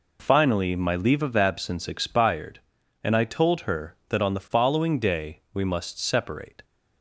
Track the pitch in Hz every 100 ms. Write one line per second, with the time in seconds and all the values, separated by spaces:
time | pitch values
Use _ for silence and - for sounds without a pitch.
0 | _ _ - 139 147 104 92 90 90 87
1 | 104 143 147 113 95 92 - 87 - 85
2 | - 120 113 82 73 - _ _ _ _
3 | 110 110 113 - 165 170 - 80 78 _
4 | _ 113 101 98 - 117 127 156 165 143
5 | 107 82 78 - _ 98 95 87 - -
6 | - 123 - 73 - - _ _ _ _